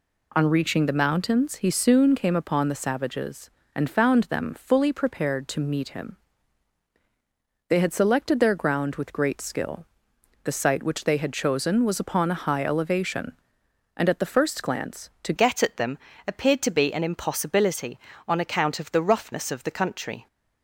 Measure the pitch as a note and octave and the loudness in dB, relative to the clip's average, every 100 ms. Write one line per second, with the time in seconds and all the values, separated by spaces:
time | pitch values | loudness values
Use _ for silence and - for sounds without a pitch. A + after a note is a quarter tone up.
0 | _ _ _ D#3+ D#3 D#3+ E3 E3 D3 C#3+ | _ _ _ 2 4 2 2 0 0 2
1 | C#3+ E3 F3+ A#3 C#4+ - F#3 - - B3+ | 2 0 0 0 0 -2 -2 2 4 6
2 | C#4 C#4 F3+ F3 - D3 C#3+ C#3+ C#3 C3 | 6 4 2 0 0 0 0 -2 -4 -4
3 | C3 C#3+ C#3 C#3+ - _ _ - D3 - | -4 -6 -8 -10 -20 _ _ -4 0 4
4 | A#3+ B3 G#3+ - - - - C4 C#4+ - | 4 4 2 -4 -6 -10 0 2 2 0
5 | - - D3 C3+ C#3 - D3 C#3+ C3+ G#2 | -4 -2 -2 -2 -4 -6 -4 -4 -6 -10
6 | - - _ _ _ _ _ _ _ _ | -12 -16 _ _ _ _ _ _ _ _
7 | _ _ _ _ _ _ _ F3 F3+ - | _ _ _ _ _ _ _ 2 2 2
8 | G3+ B3+ - C4+ A#3 F#3 D#3 C#3+ C#3+ C#3+ | 4 4 2 4 4 2 0 0 -2 -4
9 | C#3+ - C#3+ - - - - - E3 _ | -6 0 0 -2 -8 -6 -6 -8 -16 _
10 | _ _ _ _ - - D3 C3+ D#3+ D#3 | _ _ _ _ -8 0 0 2 -2 -2
11 | - D3+ D3 - D3+ C3+ D#3+ G#3+ A#3 F#3+ | -2 0 -2 -2 -2 0 0 0 0 -2
12 | F#3+ F#3+ E3+ F3 - C#3+ C#3+ D3+ D#3+ F3+ | -2 0 0 -2 -2 -2 -2 -2 0 -2
13 | F#3 - - _ _ _ _ _ _ - | -2 -6 -10 _ _ _ _ _ _ 0
14 | C#3 E3+ F#3 B3+ D#4 - - B2+ - - | 0 2 0 2 0 -2 -4 -4 -6 -12
15 | - _ - D#3+ A#3+ - - - A#2+ C#3 | -20 _ -6 2 2 2 -2 0 -4 -4
16 | - - - - C4+ C#4 - D#3+ C#3+ D#3 | -14 -14 -12 -2 2 2 0 0 0 0
17 | E3 F3 - - D3+ G3+ G3+ - B2 B2+ | -4 -4 -6 -6 0 2 2 -2 -10 -14
18 | - - - E3+ F3 - D3+ - D#3 E3 | -20 -18 -4 -2 0 0 0 -2 -2 0
19 | E3+ A3 - - - C3+ D#3+ - F#3+ - | 2 0 0 -10 -6 -6 -6 -4 -4 -4
20 | - A#2 _ _ _ _ | -10 -12 _ _ _ _